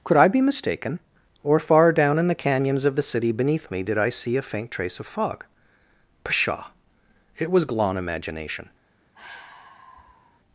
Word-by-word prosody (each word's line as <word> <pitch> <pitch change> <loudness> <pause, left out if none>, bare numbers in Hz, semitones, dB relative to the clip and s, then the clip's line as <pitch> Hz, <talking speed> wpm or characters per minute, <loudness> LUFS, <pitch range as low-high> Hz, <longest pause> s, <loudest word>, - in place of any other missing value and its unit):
Could 170 - +3
I - - +9
be 260 +8 +2
mistaken, 275 +1 -1 0.4
or 150 +2 +3
far 160 +1 +6
down 150 -2 +3
in 165 +2 +2
the 175 - -1
canyons 135 0 0
of 145 -2 +2
the 145 -1 +2
city 115 -1 +1
beneath 145 +7 -2
me 95 0 -5
did 105 +2 -3
I 105 +3 +2
see 120 0 -3
a 135 - 0
faint 110 -3 -9
trace 90 0 -5
of - - -12
fog? - - -5 0.8
Pshaw! - - +1 0.7
It 160 +2 -4
was 185 -3 +4
glon 110 -8 -1
imagination. 80 -3 -7
135 Hz, 160 wpm, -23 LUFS, 110-160 Hz, 0.8 s, I